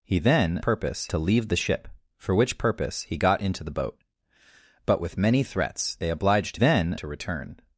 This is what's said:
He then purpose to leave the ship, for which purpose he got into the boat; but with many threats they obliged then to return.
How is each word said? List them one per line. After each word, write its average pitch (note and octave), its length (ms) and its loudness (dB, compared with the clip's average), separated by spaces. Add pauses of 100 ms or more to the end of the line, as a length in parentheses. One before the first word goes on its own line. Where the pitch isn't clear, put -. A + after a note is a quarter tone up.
He F#2 160 0
then F#2 400 2
purpose - 480 -2
to F2 100 -2
leave A2 300 2
the F2 60 2
ship, - 320 -2 (300)
for - 180 -2
which A#2+ 220 2
purpose - 460 -4
he - 140 -6
got F#2 240 2
into F#2+ 220 -2
the D#2 80 -8
boat; - 280 -6 (880)
but G2 160 2
with E2 160 -6
many A#2 260 4
threats - 520 -4
they E2+ 140 -2
obliged G2 480 2
then G#2 420 4
to - 100 -10
return. D2 520 -8 (180)